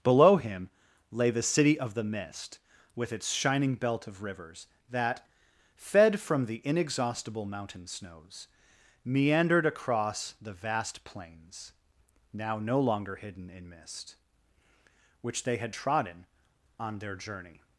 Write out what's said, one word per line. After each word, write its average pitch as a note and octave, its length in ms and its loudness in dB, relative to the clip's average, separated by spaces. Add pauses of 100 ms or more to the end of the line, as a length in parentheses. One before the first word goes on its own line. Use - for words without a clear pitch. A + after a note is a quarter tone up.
Below D3 340 10
him G2 320 -6 (420)
lay A#2+ 180 2
the A2+ 140 0
City D3+ 360 4
of B2 140 -4
the A2+ 100 -4
Mist, G#2+ 560 -8 (360)
with A#2+ 180 -4
its - 180 -6
shining C#3 440 2
belt A#2 320 -4
of G2+ 160 -14
rivers F2+ 440 -12 (220)
that, A#2+ 380 -2 (480)
fed G#3 440 6
from C3+ 260 0
the A2+ 200 -8
inexhaustible B2 800 -2
mountain G2+ 420 -10
snows, E2+ 600 -16 (580)
meandered D#3 600 4
across G#2+ 760 -2
the G#2 120 -10
vast A2 500 -4
plains, E2 680 -18 (600)
now A2 260 -4
no A#2 200 2
longer G#2 360 0
hidden F#2 340 -14
in F2+ 180 -16
mist, - 480 -16 (1040)
which - 220 -6
they A#2+ 140 0
had A2 160 -6
trodden G2 540 -2 (520)
on G#2+ 200 -6
their G2+ 180 -8
journey. F#2 440 -12 (180)